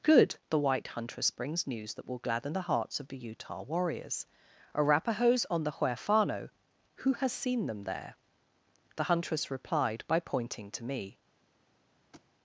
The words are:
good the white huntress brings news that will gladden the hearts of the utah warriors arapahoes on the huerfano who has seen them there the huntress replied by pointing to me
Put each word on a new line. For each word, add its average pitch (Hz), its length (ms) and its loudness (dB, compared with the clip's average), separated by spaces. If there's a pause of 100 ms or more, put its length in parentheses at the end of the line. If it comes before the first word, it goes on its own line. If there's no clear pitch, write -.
good 285 340 8 (120)
the 160 80 2
white 135 300 0
huntress 120 420 -4
brings 147 380 -4
news 110 260 -6
that - 140 -12
will 123 100 -4
gladden 120 360 -2
the 185 100 -2
hearts 139 360 0
of 135 100 -10
the 139 80 -8
utah 113 440 -10
warriors 151 640 -4 (480)
arapahoes 202 720 4
on 165 160 0
the 151 100 -2
huerfano 131 760 0 (460)
who - 180 0
has 254 180 -2
seen 247 360 -2
them 107 160 -4
there 95 320 -6 (800)
the - 80 -2
huntress 170 480 0
replied 131 560 -2
by 165 120 2
pointing 120 520 -4
to - 120 -10
me 117 360 -6 (1300)